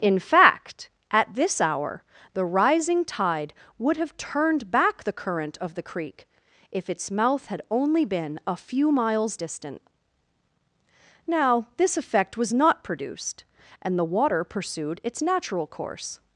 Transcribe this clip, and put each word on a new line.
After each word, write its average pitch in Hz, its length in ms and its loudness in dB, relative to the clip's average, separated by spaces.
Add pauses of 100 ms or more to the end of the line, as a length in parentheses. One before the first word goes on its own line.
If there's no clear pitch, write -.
In 196 160 4
fact, - 720 2 (220)
at 214 240 2
this 302 260 0
hour, 151 420 -2 (300)
the 190 100 -2
rising 311 600 2
tide 160 480 -2 (240)
would 277 200 0
have - 200 -6
turned 294 540 0
back 320 340 2
the 202 80 -2
current 156 480 -4
of 170 160 -6
the 175 60 -6
creek, - 440 -10 (460)
if 185 180 -4
its 175 220 -6
mouth 247 360 0
had 190 220 -8
only 294 360 2
been 160 420 -4
a 180 80 -2
few 294 380 0
miles 220 420 2
distant. - 480 -10 (1500)
Now, 262 400 2 (100)
this 359 200 2
effect 202 400 0
was 226 160 -2
not 294 300 4
produced, - 600 -8 (360)
and 185 160 -2
the 175 80 2
water 185 380 0
pursued 165 600 -6
its - 200 -4
natural 320 420 -2
course. - 540 -10 (160)